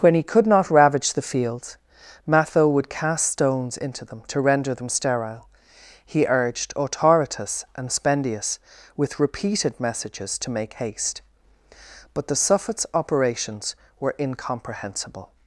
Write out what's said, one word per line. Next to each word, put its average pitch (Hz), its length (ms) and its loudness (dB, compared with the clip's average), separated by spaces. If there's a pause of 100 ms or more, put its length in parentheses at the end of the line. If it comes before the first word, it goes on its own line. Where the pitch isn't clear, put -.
When 170 140 8
he 160 80 2
could 220 240 2
not 196 240 4
ravage 147 420 6
the 147 80 -2
fields, 123 560 -6 (480)
Matho 156 420 4
would 143 220 2
cast 160 380 -2
stones 131 500 -2
into 127 300 -8
them 113 220 -14
to 143 120 -4
render 139 340 2
them 123 140 -8
sterile. 113 600 -4 (580)
He 151 200 2
urged 123 500 0
Autaritus 143 920 0 (100)
and 127 140 -8
Spendius 135 720 -2 (360)
with 143 240 -2
repeated 156 580 0
messages 110 600 -6
to - 120 -6
make 110 260 -6
haste. - 480 -6 (920)
But - 140 -6
the 143 80 -2
Suffet's - 580 0
operations 127 840 -2 (240)
were 135 200 -2
incomprehensible. 117 1120 -8 (160)